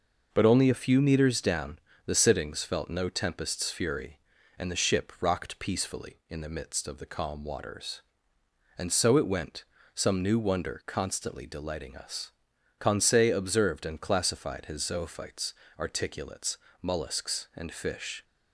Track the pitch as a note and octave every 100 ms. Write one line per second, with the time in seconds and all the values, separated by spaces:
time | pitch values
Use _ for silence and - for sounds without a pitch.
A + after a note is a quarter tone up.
0 | _ _ _ - A2 B2 C3 B2 - C3
1 | C#3+ C3+ C3+ A#2 - E2 C#2+ D#2 _ _
2 | - F#2 - F2+ D2+ D2+ - E2+ - E2+
3 | F2+ - F2+ - D#2+ - - - F2 C2+
4 | B1+ - _ _ _ - F2+ - - -
5 | - - F2 F2 - - - F2 - -
6 | D2+ _ _ E2 D#2 D#2 - - - C#2
7 | - - D#2 D2 D2 C#2 G#1+ G1+ - -
8 | _ _ _ _ _ _ _ - - -
9 | A#2 C#3 F#2+ F#2 D2+ - - _ _ -
10 | A2 F#2+ F#2 A#2 G#2+ F#2 D#2+ - - -
11 | F#2+ - - - - D2 D2+ D#2 C2+ C2
12 | - - - _ _ _ _ _ A2+ G#2
13 | - A#2 A#2 G2 F#2 A2 G2+ D2+ E2 D#2+
14 | - F#2+ - - - C2 - D2+ - F2+
15 | E2+ - - - - - - - E2 -
16 | G2 - C#2 - - - _ _ F2+ F2+
17 | - - - - - - E2 - - -
18 | - - _ _ _